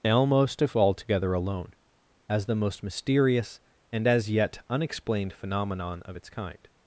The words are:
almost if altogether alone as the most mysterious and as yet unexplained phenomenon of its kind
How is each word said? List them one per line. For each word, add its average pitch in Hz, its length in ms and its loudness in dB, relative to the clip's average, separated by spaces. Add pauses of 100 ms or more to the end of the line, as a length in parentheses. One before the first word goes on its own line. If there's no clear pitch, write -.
almost 135 580 4
if 143 140 0
altogether 98 580 2
alone 90 400 -4 (540)
as 107 180 0
the 113 100 -2
most 104 260 -2
mysterious 127 760 0 (320)
and 113 160 0
as 120 220 4
yet 107 400 0
unexplained 113 640 -4
phenomenon 95 720 -4
of 92 140 -12
its - 140 -16
kind - 400 -12 (200)